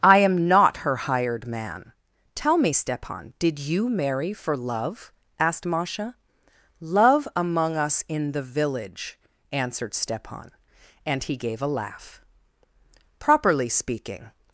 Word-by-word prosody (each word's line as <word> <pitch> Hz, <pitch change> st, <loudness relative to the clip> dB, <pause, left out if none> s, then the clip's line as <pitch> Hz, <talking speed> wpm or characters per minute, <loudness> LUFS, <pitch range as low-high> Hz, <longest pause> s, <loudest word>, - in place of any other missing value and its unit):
I 195 Hz, +1 st, +11 dB
am 185 Hz, -4 st, +4 dB
not 190 Hz, +3 st, +7 dB
her 135 Hz, -3 st, -1 dB
hired 125 Hz, -2 st, -2 dB
man." 115 Hz, -2 st, -9 dB, 0.4 s
"Tell 310 Hz, +3 st, +2 dB
me, -, -, +3 dB
Stepan, -, -, -3 dB
did 165 Hz, -4 st, 0 dB
you 175 Hz, +12 st, -1 dB
marry 145 Hz, -, -1 dB
for 155 Hz, -7 st, -3 dB
love?" 125 Hz, -, -6 dB, 0.3 s
asked 165 Hz, +2 st, 0 dB
Masha. 175 Hz, +8 st, -3 dB, 0.6 s
"Love 235 Hz, -, +5 dB
among 165 Hz, -2 st, 0 dB
us 150 Hz, -1 st, +1 dB
in 150 Hz, -2 st, -3 dB
the 145 Hz, -1 st, -3 dB
village!" 130 Hz, -, -5 dB, 0.3 s
answered 125 Hz, -4 st, -4 dB
Stepan, 110 Hz, -1 st, -5 dB, 0.5 s
and 135 Hz, -4 st, -1 dB
he 145 Hz, -, -4 dB
gave 120 Hz, -1 st, -6 dB
a 140 Hz, -, -1 dB
laugh. 485 Hz, -, -7 dB, 1.0 s
"Properly 295 Hz, -, +4 dB
speaking 115 Hz, -1 st, -3 dB
150 Hz, 130 wpm, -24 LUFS, 125-180 Hz, 1.0 s, I